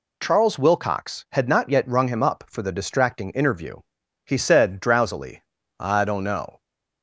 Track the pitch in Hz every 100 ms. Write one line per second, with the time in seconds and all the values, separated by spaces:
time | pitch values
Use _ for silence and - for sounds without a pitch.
0 | _ _ - 175 220 156 139 170 110 73
1 | - - _ - 123 180 - 135 127 123
2 | 127 117 139 - - - 95 92 - 135
3 | 127 - 95 123 143 90 73 50 _ _
4 | _ _ _ 131 - 160 107 95 120 117
5 | 110 78 67 - _ _ _ _ 95 104
6 | 101 101 98 95 - _ _ _ _ _